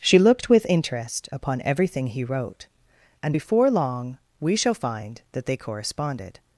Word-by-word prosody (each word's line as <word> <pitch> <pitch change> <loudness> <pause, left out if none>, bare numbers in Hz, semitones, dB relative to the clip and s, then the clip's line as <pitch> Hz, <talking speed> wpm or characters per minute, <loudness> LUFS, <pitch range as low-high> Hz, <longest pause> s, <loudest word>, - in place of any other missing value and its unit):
She 190 - +9
looked 230 +8 +5
with 230 -3 +7
interest 125 -9 -1
upon 135 -2 -5
everything 140 -2 0
he 125 +2 -5
wrote; 130 0 -6 0.6
and 150 0 -1
before 225 - +3
long 130 - -2 0.2
we 165 +7 +1
shall 235 +1 +3
find 115 - -7
that 130 -1 -7
they 130 - -1
corresponded. 110 0 -7
135 Hz, 155 wpm, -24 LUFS, 125-185 Hz, 0.6 s, She